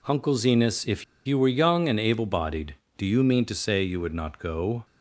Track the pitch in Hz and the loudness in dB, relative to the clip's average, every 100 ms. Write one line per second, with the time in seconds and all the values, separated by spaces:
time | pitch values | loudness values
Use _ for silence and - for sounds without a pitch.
0 | - 143 - 131 123 120 117 104 - 101 | -2 -2 0 2 4 4 4 0 -4 -4
1 | - _ 139 139 131 127 165 170 165 107 | -6 _ -2 2 2 4 2 2 2 0
2 | 110 113 107 87 78 80 76 - _ - | 0 0 0 -2 -2 -4 -8 -12 _ -6
3 | 98 117 131 127 113 101 - 98 95 90 | 0 2 4 2 0 -4 -2 0 0 -4
4 | 85 80 78 - 85 80 92 120 - _ | -4 -4 -8 -6 -6 -4 -4 -4 -10 _